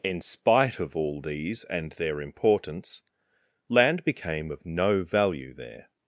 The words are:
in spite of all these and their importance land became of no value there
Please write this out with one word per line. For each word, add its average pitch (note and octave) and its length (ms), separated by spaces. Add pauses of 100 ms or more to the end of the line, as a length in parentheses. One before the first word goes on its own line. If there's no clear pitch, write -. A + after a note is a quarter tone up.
in F2+ 180
spite A#2+ 600
of D#2+ 160
all D2+ 260
these D2+ 440
and D#2+ 280
their D#2 280
importance F2 800 (680)
land B2+ 380
became D#2+ 460
of - 140
no F#2 380
value E2 500
there A#1+ 360 (200)